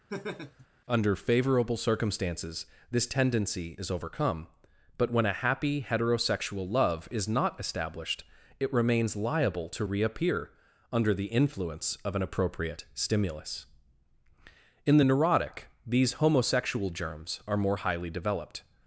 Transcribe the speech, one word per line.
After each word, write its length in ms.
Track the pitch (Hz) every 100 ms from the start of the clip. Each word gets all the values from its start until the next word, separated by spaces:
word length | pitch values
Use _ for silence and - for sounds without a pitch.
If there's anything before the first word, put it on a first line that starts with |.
| _ 294 214 - 143 _ - _ -
Under 300 | 120 104 98
favorable 640 | - 120 131 127 117 113
circumstances 880 | - 110 110 - 90 82 85 82 - - -
this 160 | 117 -
tendency 680 | 135 131 117 101 95 85 -
is 120 | 92
overcome, 580 | 87 82 - 147 82 78 _ _ _ _ -
but 120 | 120
when 140 | 117
a 160 | 110 92
happy 440 | 123 135 147 143
heterosexual 880 | 120 113 117 117 - 104 - 98 92
love 380 | 120 107 82 -
is 180 | 113 95
not 300 | 117 180 -
established 640 | 101 92 80 82 80 - - - - -
it 140 | 135
remains 440 | 123 117 117 113 104
liable 520 | 110 156 120 87 82
to 160 | -
reappear 680 | 101 98 107 - 175 95 76 _ _ _ _
under 220 | 117 107
the 140 | 95 98
influence 680 | 117 143 - 87 78 - -
of 180 | 101 95
an 60 |
appropriate 640 | 92 - 90 - 82 80 -
stimulus. 720 | - - 107 95 76 - - - - _ _ _ _ _ _ - - _ _ -
In 100 | 147
the 80 |
neurotic 680 | 135 135 160 147 73 - - _
these 300 | 110 123 127
homosexual 800 | - 156 151 - 127 - 107 98
germs 500 | 85 82 78 80 - -
are 100 | 104
more 200 | 101 98
highly 340 | 95 87 87
developed. 500 | 87 101 95 76 - _ _